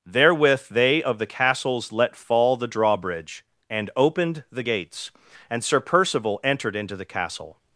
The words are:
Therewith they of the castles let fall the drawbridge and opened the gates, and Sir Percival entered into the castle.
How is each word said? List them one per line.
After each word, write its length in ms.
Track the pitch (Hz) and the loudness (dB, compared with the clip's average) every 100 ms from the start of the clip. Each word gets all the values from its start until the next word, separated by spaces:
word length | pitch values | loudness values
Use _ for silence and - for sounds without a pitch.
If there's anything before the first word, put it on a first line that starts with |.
Therewith 600 | - 110 151 165 147 135 - | -2 4 4 6 4 4 0
they 340 | 110 127 156 | 2 2 2
of 160 | 135 110 | -2 -4
the 80 | |
castles 640 | 110 - 131 131 135 123 - | -6 0 0 0 -2 -4 -4
let 240 | 110 120 | 0 0
fall 420 | - - 117 120 127 | -2 0 2 4 2
the 100 | 120 | -4
drawbridge 760 | 110 107 101 92 85 78 - _ _ _ | 0 2 2 -2 -8 -10 -18 _ _ _
and 220 | 110 104 | -6 -4
opened 500 | - 143 170 170 156 - | 2 2 2 -2 -4 -10
the 120 | 120 | -8
gates, 500 | 120 107 82 - - _ _ - - | -4 -4 -4 -14 -14 _ _ -20 -8
and 140 | 117 | -6
Sir 160 | - 139 | 0 -2
Percival 580 | - 175 190 135 107 101 | 2 0 2 -2 -2 -2
entered 320 | 135 139 113 107 | -2 -2 -4 -4
into 200 | 101 98 | -8 -10
the 80 | |
castle. 520 | 92 98 85 - 80 - _ | -8 -6 -6 -8 -16 -20 _